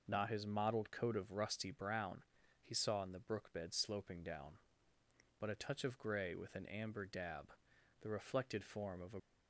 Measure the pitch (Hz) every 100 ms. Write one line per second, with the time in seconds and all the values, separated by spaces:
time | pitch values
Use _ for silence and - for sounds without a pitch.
0 | - 104 104 107 104 104 107 113 104 -
1 | 120 107 95 95 107 - 98 - 101 110
2 | 95 - - - - _ - 117 - 104
3 | 95 92 - 107 - 85 85 - - 104
4 | - 87 85 78 73 - - _ _ _
5 | _ - - _ 107 101 - 139 135 120
6 | 110 104 92 87 90 95 92 104 110 107
7 | 95 92 87 76 73 - - - - _
8 | 110 104 - 135 127 107 - 107 101 90
9 | 90 95 - _